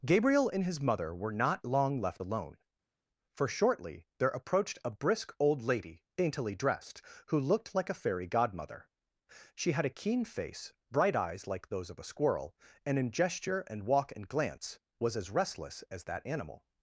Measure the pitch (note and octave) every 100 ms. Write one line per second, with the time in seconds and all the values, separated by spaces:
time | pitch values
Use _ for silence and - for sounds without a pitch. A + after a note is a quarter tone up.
0 | B2+ F#3+ B3+ C#4+ C4 F#3+ F3+ D#3+ C3+ A2
1 | D#2+ F2 G#2+ G#2+ B2+ - B2 C3+ C#3 C#3
2 | F#2 - F#2 A2 D2 - _ _ _ _
3 | _ _ _ - C#3 - A3 A#3 F2 D#2
4 | _ _ C3 B2+ - F#3 G3+ - A#2+ G#2+
5 | D3+ G#3+ - - D3 D3 A2+ B2 E2+ D#2+
6 | _ - F3 C#3+ A2 G2 C3+ F2+ - -
7 | - - - D#3 C3+ C#3 - F#3+ F3+ F#3
8 | A2+ F#2 F2+ A#2 A#2 F#2 D2 - - _
9 | _ _ _ - - - F3 D3 C#3 -
10 | G3+ B3 A3+ - E2 - - _ _ C3
11 | F#3+ B2+ F2 F2+ - F#2+ - G2 F2 E2
12 | - - C#3+ E2 C2+ _ - - C#3+ C#3
13 | B2 G#2+ F3+ - - F#3+ - G#2+ G2 C#3
14 | C3+ G#2+ G2+ C#3+ B2 C2+ - - _ _
15 | A#2 A2 F2+ B2 F#3+ - C#2+ - - F#2
16 | - E2+ - D3+ D#2+ A1 _ _